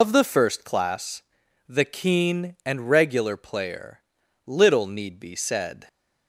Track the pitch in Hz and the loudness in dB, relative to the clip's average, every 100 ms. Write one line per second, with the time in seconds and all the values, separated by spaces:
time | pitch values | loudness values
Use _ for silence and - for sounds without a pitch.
0 | 214 262 247 - 113 - - 101 90 92 | 4 2 4 2 2 0 -4 -2 -2 -4
1 | - - _ _ _ _ _ 131 139 - | -8 -14 _ _ _ _ _ -2 -2 -2
2 | 185 175 175 175 180 175 131 135 117 151 | 0 0 0 -2 -6 -10 -8 -6 4 4
3 | 160 123 107 101 - 104 92 92 - - | 4 2 -2 -4 -6 -6 -6 -8 -14 -20
4 | _ _ _ _ - 143 208 131 98 104 | _ _ _ _ -8 4 6 6 0 -6
5 | 101 90 87 87 - 110 87 65 - _ | -8 -10 -14 -10 -4 -4 -4 -10 -20 _
6 | _ _ | _ _